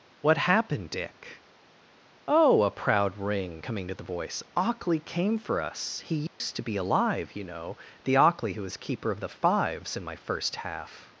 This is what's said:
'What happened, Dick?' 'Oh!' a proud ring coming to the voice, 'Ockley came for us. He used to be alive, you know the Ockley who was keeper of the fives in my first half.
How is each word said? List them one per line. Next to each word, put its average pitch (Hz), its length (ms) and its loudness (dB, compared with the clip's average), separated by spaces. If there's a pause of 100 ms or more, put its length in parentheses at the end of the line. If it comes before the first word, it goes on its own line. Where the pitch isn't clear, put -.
(200)
'What 156 160 6
happened, 151 520 2
Dick?' - 540 -8 (840)
'Oh!' 277 360 8
a 101 80 4
proud 101 460 2
ring 98 440 -2
coming 98 260 -4
to 92 80 -4
the 87 80 -12
voice, 85 400 -6 (120)
'Ockley 185 440 0
came 190 380 -2
for 110 220 -2
us. - 420 -6
He - 140 -2
used - 400 -6
to - 60 -4
be 113 140 -4
alive, 107 600 0
you 101 80 -8
know 87 340 -10 (260)
the 131 120 2
Ockley 135 380 4
who 104 80 -6
was 95 160 -6
keeper - 340 -4
of 101 80 -4
the 101 100 -6
fives 131 680 0
in 98 60 -6
my 82 120 -8
first - 420 -6
half. 80 520 -10 (100)